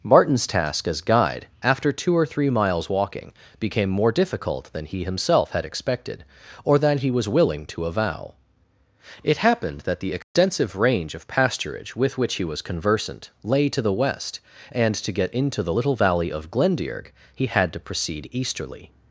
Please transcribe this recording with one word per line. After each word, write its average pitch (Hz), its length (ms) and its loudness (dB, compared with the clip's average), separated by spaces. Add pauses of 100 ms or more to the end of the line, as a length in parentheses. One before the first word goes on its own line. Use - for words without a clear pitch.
Martin's 135 440 6
task 76 400 -2
as 78 120 -2
guide, 92 460 2 (160)
after 135 300 0
two 175 260 0
or 165 80 2
three 147 240 -2
miles' 98 400 0
walking, 98 440 -4 (260)
became 104 300 0
more 101 220 2
difficult 101 640 -4
than 78 120 -8
he 92 180 -6
himself 92 500 0
had 80 140 -2
expected, - 580 -6 (400)
or 147 140 4
than 147 220 2
he 127 120 0
was 120 160 0
willing 98 380 2
to - 180 -8
avow. 85 500 -4 (880)
It - 140 2
happened 92 440 0
that - 180 -2
the 87 140 -4
extensive 151 640 0
range 98 380 2
of - 140 -14
pasturage, - 680 0
with 131 200 0
which 120 180 0
he 90 100 -2
was 76 160 -4
conversant, 87 680 -2 (140)
lay 139 240 2
to 131 140 -2
the 104 120 2
west, - 460 -2 (320)
and 113 240 2
to - 160 -6
get 107 220 0
into 131 280 -2
the 85 120 -2
little 123 240 0
valley 90 360 2
of 78 200 -8
Glendearg 113 560 -2 (260)
he 131 140 -2
had 92 260 2
to 87 60 -8
proceed 76 520 -8
easterly. 71 600 -8 (200)